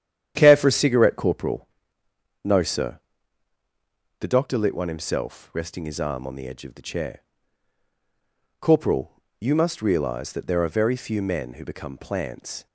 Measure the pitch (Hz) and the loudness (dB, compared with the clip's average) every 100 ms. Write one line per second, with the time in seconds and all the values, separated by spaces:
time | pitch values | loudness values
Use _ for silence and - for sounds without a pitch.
0 | _ _ _ - 147 147 143 - 139 120 | _ _ _ 6 8 10 6 2 2 4
1 | 113 - 95 82 73 57 _ _ _ _ | 4 4 -2 0 -4 -6 _ _ _ _
2 | _ _ _ _ 101 98 82 - 64 - | _ _ _ _ 2 2 2 -2 -4 -8
3 | _ _ _ _ _ _ _ _ _ _ | _ _ _ _ _ _ _ _ _ _
4 | _ _ 90 123 139 123 104 - 90 82 | _ _ 0 0 0 -2 -2 -2 -6 -6
5 | - 73 58 - - 82 82 - 78 76 | -4 -4 -4 -12 -10 -8 -8 -8 -8 -4
6 | 76 65 65 67 65 64 67 - - 87 | -4 -6 -8 -10 -12 -12 -16 -16 -10 -8
7 | 71 - _ _ _ _ _ _ _ _ | -8 -10 _ _ _ _ _ _ _ _
8 | _ _ _ _ _ _ - 156 107 71 | _ _ _ _ _ _ 2 4 4 -2
9 | - _ _ _ 113 156 170 - 107 85 | -4 _ _ _ -2 0 0 -2 0 0
10 | 67 60 71 - 67 87 85 110 113 127 | 0 -6 -8 -10 -2 -2 0 0 0 -2
11 | - 107 98 85 62 64 80 78 71 67 | -4 -4 -2 -4 -6 -12 -12 -10 -12 -12
12 | - 98 67 55 - - - | -8 -6 -6 -10 -14 -16 -16